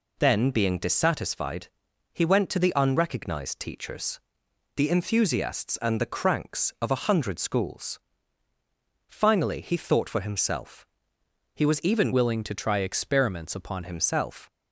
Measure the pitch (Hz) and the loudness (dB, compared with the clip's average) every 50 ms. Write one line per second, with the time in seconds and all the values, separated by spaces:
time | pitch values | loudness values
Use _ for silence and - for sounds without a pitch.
0 | _ _ _ _ 151 139 113 101 120 135 127 113 98 95 92 87 - 87 - - | _ _ _ _ 2 4 4 4 2 2 2 2 2 2 2 0 0 0 0 2
1 | - 165 156 - - - - - 73 69 76 90 - - _ _ _ _ _ _ | 2 0 0 0 -4 -6 -4 -4 -6 -6 -6 -8 -10 -14 _ _ _ _ _ _
2 | _ _ _ - 165 160 190 202 196 - - 180 170 185 - - 139 135 135 143 | _ _ _ -2 2 4 4 2 2 2 0 0 0 2 2 2 2 2 2 2
3 | 170 - - 110 - - 80 73 69 - - _ - 90 - _ - - - - | 0 0 -2 -8 -4 -4 -4 -4 -4 -8 -10 _ -10 -12 -10 _ -10 -10 -8 -6
4 | - - - - _ _ _ _ _ _ _ _ _ _ _ - 143 139 175 180 | -6 -6 -6 -8 _ _ _ _ _ _ _ _ _ _ _ 0 0 2 2 0
5 | 175 - 226 226 226 160 131 101 71 62 - - - - - - 113 117 113 107 | 2 2 2 2 4 4 2 0 -2 -2 -4 -6 -4 -4 -4 -2 0 0 0 0
6 | 117 - - - - 190 156 95 - - - - - - - _ 117 110 131 - | -2 -4 -4 0 0 0 0 0 -4 -8 -6 -4 -4 -4 -2 _ -2 -2 -2 -2
7 | - - 202 175 131 104 87 - - - - 127 101 76 - - - - - - | 2 2 2 2 2 0 -2 -2 -2 0 0 -2 -2 -2 -6 -8 -8 -8 -8 -10
8 | _ _ _ _ _ _ _ _ _ _ _ _ _ _ _ _ _ _ _ _ | _ _ _ _ _ _ _ _ _ _ _ _ _ _ _ _ _ _ _ _
9 | _ _ - - 226 214 220 190 139 104 87 76 87 - 175 175 - - 151 117 | _ _ -2 2 4 4 4 4 2 0 0 -4 -2 -2 -4 -4 2 2 2 2
10 | 85 - - 107 90 104 104 - - - 87 65 55 - - - - _ _ _ | 2 0 -4 -4 -4 -2 -4 -2 -2 -2 -2 -4 -6 -12 -20 -20 -20 _ _ _
11 | _ _ _ _ _ _ _ _ _ _ _ - 151 147 156 - - 185 220 214 | _ _ _ _ _ _ _ _ _ _ _ 0 2 2 2 2 2 0 2 2
12 | 180 139 131 127 123 120 113 113 107 - 107 - - 110 104 101 95 95 - - | 2 2 2 2 2 2 0 -2 -4 -6 -8 -4 -2 -2 0 0 -2 -2 -2 -4
13 | - _ 139 139 131 110 92 85 80 - - 98 - - 98 92 90 - 87 82 | -2 _ 2 2 2 2 -2 -6 -8 -8 -8 -10 -6 -6 -6 -6 -6 -8 -4 -2
14 | - - 160 156 - 58 - - - _ _ _ _ _ | -2 0 0 0 -2 -4 -8 -16 -20 _ _ _ _ _